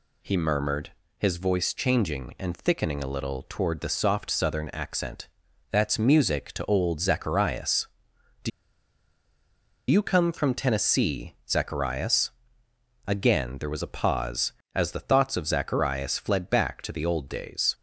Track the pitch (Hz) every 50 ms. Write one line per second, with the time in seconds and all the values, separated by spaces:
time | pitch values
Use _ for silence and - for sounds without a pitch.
0 | _ _ _ _ _ - 101 90 80 78 76 71 71 71 71 73 69 - - _
1 | _ _ _ _ - 98 87 85 90 92 92 92 - - - - - 127 127 123
2 | 104 80 73 67 64 60 - - 95 90 85 - _ - 165 - 107 82 73 71
3 | 69 67 69 69 67 69 67 65 - _ - - 98 85 82 78 - - - -
4 | - 101 101 104 - - - - 95 78 78 78 78 76 - 78 76 - - -
5 | - 62 - - - _ _ _ _ _ _ _ _ _ - 104 107 - - -
6 | 107 123 151 160 120 - 76 71 - - - - - - 104 98 90 85 82 78
7 | 85 95 82 - - 82 80 95 101 85 64 - - - - - - _ _ _
8 | _ _ _ _ _ _ _ _ _ 117 _ _ _ _ _ _ _ _ _ _
9 | _ _ _ _ _ _ _ _ _ _ _ _ _ _ _ _ _ - 151 208
10 | 202 - - 180 175 170 165 - 151 139 123 - - 131 113 104 - - - 135
11 | 117 82 69 60 57 - _ _ _ - - 80 73 - - 73 69 64 64 65
12 | 80 120 - - - - _ _ _ _ _ _ _ _ _ _ _ _ _ _
13 | _ - 101 101 98 123 104 78 62 62 65 65 - 73 76 76 90 - - -
14 | - 98 69 60 60 58 58 - - - _ _ _ _ _ - 87 80 - -
15 | - - 135 135 135 - - 92 80 - 78 71 69 - - - 78 69 67 67
16 | 69 67 - - - - 104 95 90 - - 117 85 - - - - - 76 -
17 | 76 85 87 78 69 67 69 55 50 - - - - - - _